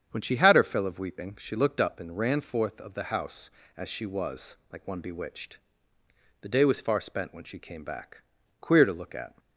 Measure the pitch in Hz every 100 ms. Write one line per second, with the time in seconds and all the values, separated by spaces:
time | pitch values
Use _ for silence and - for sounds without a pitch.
0 | _ 117 - 123 190 170 - 110 98 87
1 | 95 - 90 104 - 110 139 - 95 -
2 | 85 87 113 147 - 117 107 - 107 101
3 | 95 107 78 - - _ - - 90 -
4 | 104 95 80 67 - - _ 85 - 90
5 | 90 85 80 - - - _ _ _ _
6 | _ _ _ _ 107 123 143 123 - 104
7 | - 104 90 85 85 87 - 82 73 71
8 | - - _ _ _ _ - 165 113 85
9 | 87 - 58 _ _